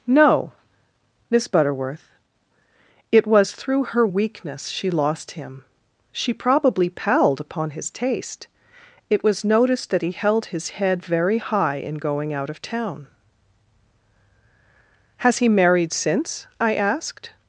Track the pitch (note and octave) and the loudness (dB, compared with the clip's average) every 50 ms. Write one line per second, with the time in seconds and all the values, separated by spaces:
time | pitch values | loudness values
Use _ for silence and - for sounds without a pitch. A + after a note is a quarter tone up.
0 | _ A#3+ B3+ D4 D4+ C4+ E3 C3 - - _ _ _ _ _ _ _ _ _ _ | _ 2 4 6 6 6 4 2 0 -6 _ _ _ _ _ _ _ _ _ _
1 | _ _ _ _ _ _ A3+ A#3+ - - - E3+ D3 C#3+ C#3 C3 C3 C3 D3 - | _ _ _ _ _ _ 0 0 0 2 2 2 2 2 0 -2 -4 -6 -6 -10
2 | _ _ _ _ _ _ _ _ _ _ _ _ _ _ _ _ _ _ _ _ | _ _ _ _ _ _ _ _ _ _ _ _ _ _ _ _ _ _ _ _
3 | _ _ - A3 - G#3+ A3 G#3 G3 - - - - - C4+ C#4 C4 - - A#3+ | _ _ 4 4 6 6 4 4 4 4 -2 -10 -4 -2 0 0 0 0 0 0
4 | A#3 G3+ F3 G3 G#3+ A3 A3 - - D#3 C3+ C#3 - - - - - F#3 F3 D#3+ | 0 2 2 0 -2 -2 _ -10 -12 -10 -10 -10 -10 -10 -8 -4 -4 -2 0 2
5 | C#3+ D3+ D#3 - - - - E3 C3+ C3 C3 C3+ _ _ _ _ _ _ _ _ | 2 0 0 -4 -10 -14 -12 -12 -12 -12 -14 -18 _ _ _ _ _ _ _ _
6 | _ _ _ - - - A#3 A#3 - B3 C4+ D4 D4 C4 G3+ - F3+ F3 _ - | _ _ _ -6 -4 -4 -4 -2 0 2 2 4 4 2 2 2 0 -2 _ -4
7 | - G3+ A#3 D#4 C#4 D#3+ C#3 - D3+ _ - E3+ D#3 D#3 C#3 D#3 C#3+ - - - | -2 0 2 4 4 2 2 0 -6 _ -6 -4 -4 -4 -6 -8 -12 -12 -8 -6
8 | A#3+ C4 B3 - - - - _ - _ _ _ _ _ _ - - - _ _ | -4 -2 -2 -4 -6 -12 -14 _ -18 _ _ _ _ _ _ -20 -20 -20 _ _
9 | _ _ G#3+ G3+ - G#3+ G3+ - - G#3 G#3+ A3 B3 B3+ B3+ B3 - _ G3 F3 | _ _ -2 2 2 0 0 0 0 2 4 4 4 4 2 -2 -2 _ -2 0
10 | E3+ E3+ F3+ - - G#3 G#3+ A3+ A3 - - D#3+ - - - - G3+ F#3+ F#3 F3 | 0 -2 -4 0 0 2 2 2 -2 -4 -8 -8 -8 -8 -6 -2 0 0 0 -2
11 | - - E3+ E3 E3+ F#3 A3 A3+ - - A3 G3+ E3+ C#3+ C#3+ C#3+ - D3 D3+ D3+ | -2 -2 0 0 2 0 0 -2 -2 -2 0 0 0 0 -2 -4 -6 -6 -6 -4
12 | D3 D3+ D3 C#3+ D3+ D3+ D3 C#3+ C#3 C#3+ D3+ - - - A#3 A#3 A#3 G3+ D3 - | -4 -4 -2 -2 -4 -4 -4 -4 -6 -6 -8 -12 -10 -8 -6 -6 -4 -6 -8 -10
13 | C#3 - _ _ _ _ _ _ _ _ _ _ _ _ _ _ _ _ _ _ | -14 -18 _ _ _ _ _ _ _ _ _ _ _ _ _ _ _ _ _ _
14 | _ _ _ _ _ _ _ _ _ _ _ _ _ _ _ _ _ _ _ _ | _ _ _ _ _ _ _ _ _ _ _ _ _ _ _ _ _ _ _ _
15 | _ _ _ _ - B3 A#3 - B3 A#3 G#3+ G3 F3+ F3 F3+ F3+ E3+ D#3+ - - | _ _ _ _ 0 0 2 2 2 4 4 4 4 4 4 2 0 -2 -4 -4
16 | - D#3 D#3+ A#3+ E4 - - - - _ _ _ A#3 A3 G#3+ - G3+ G3 A#3 D#4+ | -2 0 0 0 -2 -6 -10 -14 -16 _ _ _ -2 -2 0 0 -2 -2 -2 -4
17 | - - - - - - _ _ _ | -6 -12 -14 -16 -20 -20 _ _ _